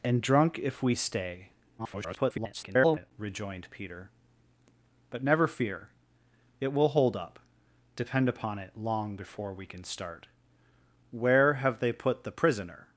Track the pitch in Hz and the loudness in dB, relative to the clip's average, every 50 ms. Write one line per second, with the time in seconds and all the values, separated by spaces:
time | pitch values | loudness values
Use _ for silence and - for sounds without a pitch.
0 | - 123 123 120 - - 135 143 156 165 160 107 - 131 - - 131 127 120 - | 0 2 0 0 4 4 6 6 6 4 0 -2 -6 -6 -4 -2 0 0 0 0
1 | - - - 104 92 90 87 90 95 - _ _ _ _ _ - 113 - - 98 | -2 -6 -6 -6 -6 -6 -10 -12 -16 -20 _ _ _ _ _ -12 -12 -10 -10 -10
2 | - 82 95 - 135 127 - 127 110 110 - - - - 92 127 131 165 156 - | -10 -10 -4 -2 -2 0 4 2 2 2 2 -12 -12 2 4 6 6 6 4 2
3 | - _ _ - 107 104 95 107 107 98 95 92 87 - - - 101 90 87 87 | -4 _ _ -8 -8 -8 -6 -6 -8 -6 -8 -10 -12 -14 -12 -12 -12 -12 -10 -14
4 | 92 98 _ _ _ _ _ _ _ _ _ _ _ _ _ _ _ _ _ _ | -16 -18 _ _ _ _ _ _ _ _ _ _ _ _ _ _ _ _ _ _
5 | _ _ - 120 135 139 151 160 165 143 - - 123 104 95 85 - - _ _ | _ _ -10 -4 2 2 4 4 4 0 0 -4 -4 -4 -4 -10 -14 -20 _ _
6 | _ _ _ _ _ _ _ _ _ _ _ _ 135 135 143 143 147 147 135 156 | _ _ _ _ _ _ _ _ _ _ _ _ -6 -2 0 2 2 2 4 4
7 | 131 120 101 98 87 - _ - _ _ _ _ _ _ _ _ _ _ _ - | 2 2 0 -2 -10 -12 _ -20 _ _ _ _ _ _ _ _ _ _ _ -8
8 | 120 - - 135 131 123 123 - - 110 104 101 95 92 _ 113 107 113 110 110 | -8 -2 0 0 0 0 -2 -2 -6 -6 -6 -8 -12 -14 _ -8 -4 -4 -2 -2
9 | 107 104 101 95 95 - - - 104 101 95 95 95 - - 90 90 - - - | -4 -6 -8 -10 -12 -14 -12 -10 -10 -10 -10 -12 -14 -14 -14 -16 -12 -12 -10 -10
10 | 95 87 85 76 - _ _ _ _ _ _ _ _ _ _ _ _ _ _ _ | -10 -12 -12 -16 -20 _ _ _ _ _ _ _ _ _ _ _ _ _ _ _
11 | _ _ - 113 117 123 127 135 139 147 147 131 131 135 117 - 123 120 117 - | _ _ -8 0 2 4 6 6 6 4 2 2 0 -2 0 0 -2 -2 -2 0
12 | - 131 120 - - 107 - - - 165 123 101 95 87 76 - - _ _ | -2 -2 -2 -2 -6 -12 -4 2 2 2 2 0 -6 -10 -14 -18 -20 _ _